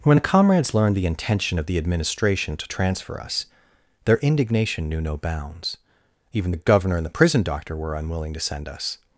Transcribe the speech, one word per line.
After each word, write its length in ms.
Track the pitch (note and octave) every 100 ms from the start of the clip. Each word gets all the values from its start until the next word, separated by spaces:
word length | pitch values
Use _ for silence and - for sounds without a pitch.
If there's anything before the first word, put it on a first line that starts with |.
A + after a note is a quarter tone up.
When 140 | D3
the 60 | D3
comrades 540 | - F#3+ G3 F#3 C#3
learned 200 | C#3 G#2
the 120 | G2 F2+
intention 520 | D#2+ - G#2 - F2
of 120 | D#2+
the 100 | E2+
administration 800 | E2 E2+ D#2 - G#2 F#2+ - D#2
to 100 | -
transfer 500 | - F#2 F#2 - -
us 260 | - - - _ _ _ _ _
their 140 | - A2+
indignation 720 | C#3+ D3+ A#2 A2+ A2 - D#2
knew 120 | D#2+
no 180 | D#2 D2+
bounds. 600 | E2 D#2+ D2 E2 - - _ _ _ _ _
Even 200 | A2 F2+
the 80 | E2+
governor 400 | - G#2 F#2 F2
and 80 | D#2+
the 140 | -
prison 220 | E3+ C#3
doctor 320 | D#2+ D2 -
were 220 | D#2 D#2+ D2+
unwilling 380 | D#2+ E2 D#2
to 60 | D#2
send 280 | - D2 D2
us. 300 | - - - _